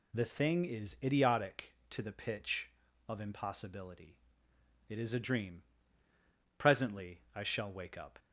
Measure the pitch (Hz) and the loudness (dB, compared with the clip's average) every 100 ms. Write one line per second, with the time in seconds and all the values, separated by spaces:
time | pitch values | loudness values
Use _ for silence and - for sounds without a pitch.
0 | _ 110 117 - 147 170 175 113 104 - | _ -2 -2 0 0 2 0 -4 -8 2
1 | 135 139 127 117 98 - - _ _ - | 6 8 8 6 2 -8 -16 _ _ -6
2 | 104 - - 104 - - - _ _ _ | -6 -6 -4 -4 -4 -6 -6 _ _ _
3 | - 107 104 101 101 - 101 95 92 90 | -8 -6 -6 -6 -6 -6 -10 -10 -12 -14
4 | 80 - _ _ _ _ _ _ _ 107 | -20 -20 _ _ _ _ _ _ _ -6
5 | 113 120 113 127 95 87 _ _ _ _ | -2 -2 0 -2 -2 -12 _ _ _ _
6 | _ _ _ _ _ _ 147 139 127 98 | _ _ _ _ _ _ 4 6 2 -6
7 | 90 87 _ 104 101 - 104 92 87 - | -12 -14 _ -8 -4 -4 -6 -8 -12 -12
8 | 73 - _ | -14 -18 _